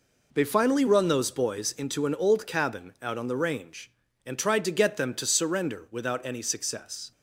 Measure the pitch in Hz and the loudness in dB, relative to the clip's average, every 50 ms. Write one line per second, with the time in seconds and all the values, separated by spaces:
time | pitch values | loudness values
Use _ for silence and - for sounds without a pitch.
0 | _ _ _ _ _ _ _ 147 143 - - 214 226 254 269 285 269 220 208 202 | _ _ _ _ _ _ _ 0 0 4 4 4 4 4 4 4 4 6 6 6
1 | 190 170 151 135 120 - - 135 127 110 98 101 107 - - - 139 135 - 147 | 6 4 4 2 2 0 0 0 0 0 0 -2 -4 -6 -4 -4 -6 -4 -2 -2
2 | 143 143 151 - 180 196 220 - - - - 165 151 135 107 90 90 92 - _ | -2 -2 0 2 4 4 4 4 2 -4 -2 0 0 0 -2 -6 -12 -14 -16 _
3 | - 120 113 117 120 123 123 131 165 170 151 107 87 85 - - - _ _ _ | -6 -6 -4 -4 -2 -2 0 0 0 0 -2 -4 -8 -12 -16 -18 -18 _ _ _
4 | _ _ _ _ _ 127 - - - 202 220 220 175 190 165 147 208 208 208 - | _ _ _ _ _ -10 -6 -2 0 2 2 2 2 0 2 2 2 2 2 -2
5 | 139 127 120 - 135 - - - 165 156 175 196 180 151 110 90 82 _ 110 120 | -2 -2 -2 -4 -2 0 0 0 2 0 0 0 0 -2 -4 -6 -12 _ -8 -4
6 | 113 127 123 127 - 131 123 120 110 - - - - - - - - - - - | -2 -2 -4 -2 -4 -6 -8 -6 -4 -4 -4 -4 -4 -6 -6 -8 -10 -12 -12 -12
7 | - - _ _ | -12 -16 _ _